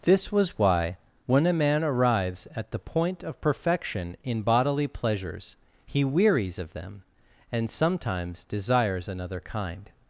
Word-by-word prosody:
This 190 Hz, +2 st, +5 dB
was 200 Hz, -3 st, +2 dB
why, 90 Hz, -4 st, +3 dB, 0.3 s
when 135 Hz, +5 st, +4 dB
a 180 Hz, -, +5 dB
man 150 Hz, -1 st, +2 dB
arrives 120 Hz, -, +1 dB
at 110 Hz, -1 st, -7 dB
the -, -, -4 dB
point 170 Hz, +2 st, -2 dB
of -, -, -9 dB
perfection 145 Hz, -, -1 dB
in 115 Hz, -4 st, -3 dB
bodily 140 Hz, +6 st, +3 dB
pleasures, 100 Hz, -10 st, -4 dB, 0.3 s
he 140 Hz, 0 st, +1 dB
wearies 135 Hz, -, +3 dB
of 90 Hz, -1 st, -8 dB
them, 100 Hz, 0 st, -12 dB, 0.5 s
and 115 Hz, -2 st, -1 dB
sometimes 105 Hz, -, -1 dB
desires 105 Hz, -3 st, +1 dB
another 90 Hz, -1 st, -6 dB
kind. 100 Hz, 0 st, -7 dB
115 Hz, 145 wpm, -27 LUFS, 95-150 Hz, 0.5 s, This